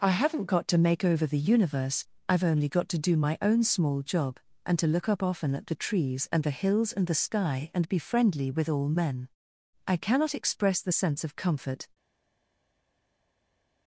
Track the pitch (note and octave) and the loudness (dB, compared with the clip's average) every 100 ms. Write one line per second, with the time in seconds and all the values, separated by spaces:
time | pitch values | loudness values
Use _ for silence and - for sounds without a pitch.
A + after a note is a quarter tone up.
0 | G3 F3+ C#4+ D4 F#3 F3+ - E3+ E3+ E3+ | 2 2 0 -2 0 0 2 2 4 2
1 | F3+ E3 D3+ C#3+ D3+ A#3+ E3+ C#3 C3 - | 2 2 0 0 2 2 2 0 -2 -4
2 | - - - F3+ F3 D3+ D3 F3 F3 E3 | -8 -10 0 2 2 2 2 0 -2 -2
3 | F3 D#3+ D3 D#3+ G#3 A#3 A3+ - D3+ C#3 | 0 2 2 0 0 2 2 0 0 -2
4 | C#3 F3 C3+ - _ - - F3 D#3+ E3 | -2 -2 -2 -6 _ -12 -2 0 2 0
5 | - G3+ F#3 F3+ C#3+ C3+ - - - G3+ | 0 0 -2 -2 -2 -4 -4 -6 -2 0
6 | C3+ C3 - E3 D3 C#3 G3 G#3 A3+ - | 0 -2 -2 0 -2 -2 0 0 0 -2
7 | F3+ E3 - G#3+ F3+ C3 D3+ F3+ E3 F3+ | 0 0 -2 -2 -2 -2 -4 -4 -2 -2
8 | - A#3+ A#3 D#3 C3+ C#3+ D#3 D3 C#3+ D#3+ | 0 2 2 2 -2 -2 0 0 0 0
9 | E3 B2+ B2 _ _ _ _ _ - F3+ | -2 -4 -10 _ _ _ _ _ -2 -2
10 | - C4+ D4+ - - - G3 F#3+ - - | 2 0 0 -2 -6 0 0 0 -2 0
11 | E3+ C#3+ D3+ - F#3 D3 - C3 - _ | 0 -2 -6 -2 -2 -2 -4 -8 -10 _
12 | _ _ _ _ _ _ _ _ _ _ | _ _ _ _ _ _ _ _ _ _
13 | _ _ _ _ _ _ _ _ _ | _ _ _ _ _ _ _ _ _